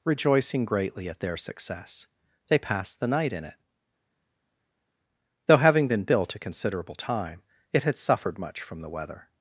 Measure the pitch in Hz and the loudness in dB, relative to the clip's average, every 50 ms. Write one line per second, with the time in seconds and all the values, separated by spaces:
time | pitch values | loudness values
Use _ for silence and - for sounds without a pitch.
0 | _ 165 151 139 - 147 139 135 131 - - 135 120 104 107 101 98 95 - 98 | _ 0 -2 2 4 4 4 4 2 0 -2 -2 0 0 0 0 0 -2 -4 -6
1 | 92 87 82 _ - 90 85 82 - - - - - - 90 87 - - - - | -8 -8 -6 _ -6 -6 -4 -4 -6 -8 -6 -6 -6 -6 -6 -8 -10 -10 -10 -10
2 | - _ _ _ _ _ _ _ _ _ 160 143 - - 107 98 95 - - _ | -10 _ _ _ _ _ _ _ _ _ 2 2 2 0 -2 -2 -2 -8 -6 _
3 | 123 120 135 156 165 135 95 82 80 76 - _ _ _ _ _ _ _ _ _ | -2 -2 0 0 -2 -2 -4 -6 -10 -12 -16 _ _ _ _ _ _ _ _ _
4 | _ _ _ _ _ _ _ _ _ _ _ _ _ _ _ _ _ _ _ _ | _ _ _ _ _ _ _ _ _ _ _ _ _ _ _ _ _ _ _ _
5 | _ _ _ _ _ _ _ _ _ - 160 131 147 160 151 156 147 127 120 104 | _ _ _ _ _ _ _ _ _ 6 6 8 8 6 6 6 2 2 0 0
6 | 92 - 139 104 90 - - 101 - 101 85 - - 107 95 90 85 - - - | 2 2 2 2 2 -2 -6 -10 -8 -8 -6 -2 -4 -2 -2 -4 -8 -8 -12 -10
7 | - - 123 110 90 80 82 92 _ _ _ _ _ _ - 147 139 151 135 - | -6 -4 -4 -4 -4 -6 -10 -14 _ _ _ _ _ _ 0 0 2 2 -2 0
8 | - - 131 - - 95 80 - 90 78 - - - - 87 80 80 78 82 80 | 2 2 2 2 2 -6 -4 -4 -10 -10 -10 -12 -12 -12 -12 -12 -10 -8 -8 -8
9 | 78 78 80 82 - _ _ _ | -8 -8 -12 -18 -18 _ _ _